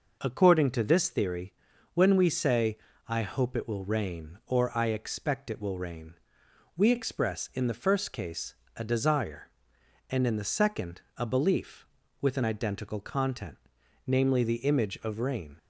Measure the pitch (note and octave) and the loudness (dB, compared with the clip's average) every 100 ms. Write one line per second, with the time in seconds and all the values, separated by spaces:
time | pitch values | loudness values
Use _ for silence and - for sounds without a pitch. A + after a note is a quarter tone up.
0 | _ _ C3+ - F#3 D#3+ C#3 B2 G#2+ F3 | _ _ -6 6 6 8 4 2 2 2
1 | - - F#2+ F2+ F#2 _ _ _ _ - | 2 -2 -2 -2 -8 _ _ _ _ 2
2 | F#3+ F#3+ F3+ - C#3+ A#2+ A2+ G#2+ _ _ | 4 6 4 2 2 2 2 -2 _ _
3 | - A#2 G#2+ - B2+ A#2+ A2 G2+ F#2+ A2 | -4 -4 -2 0 0 0 -4 -6 -2 0
4 | G2 E2+ D#2 F2 _ B2+ B2 A#2 A#2 G#2+ | 0 -4 -10 -16 _ 0 2 0 0 -2
5 | - - - C3 - G#2+ G2+ F#2 F2 E2 | -6 -6 -4 -4 -6 -6 -4 -4 -6 -6
6 | D#2+ - _ _ _ _ _ - G#3+ A#3+ | -12 -18 _ _ _ _ _ 0 2 2
7 | - - A2+ F2 - - B2 A2+ F#3+ G3 | -4 -2 -2 -2 -8 -2 -2 0 0 0
8 | - - F2+ E2 - - _ - A2 A#2 | -2 -6 -6 -6 -10 -14 _ -10 -2 0
9 | C3+ D3 F#2 D2+ - _ _ _ _ _ | 2 0 -2 -8 -18 _ _ _ _ _
10 | _ C3 B2+ G#2+ G2+ - - - F2 E2+ | _ 0 2 0 -4 0 0 0 -8 -10
11 | _ - A#2 C3 E3+ F3 - - _ _ | _ -8 -2 0 2 0 -4 -20 _ _
12 | _ _ C#3 C3 A2+ G#2+ A2 G2+ G#2 G#2+ | _ _ -2 0 -2 -2 -4 -4 -6 -8
13 | - C#3 C3 B2+ F2 - _ _ _ _ | -6 -4 -2 -4 -10 -12 _ _ _ _
14 | - C3 C3+ B2+ A2+ A#2 C#3 C#3+ G#2 - | -2 2 4 2 2 0 2 2 0 -2
15 | A2+ G#2+ B2+ B2 D2+ D2 | -6 -4 -4 -4 -8 -16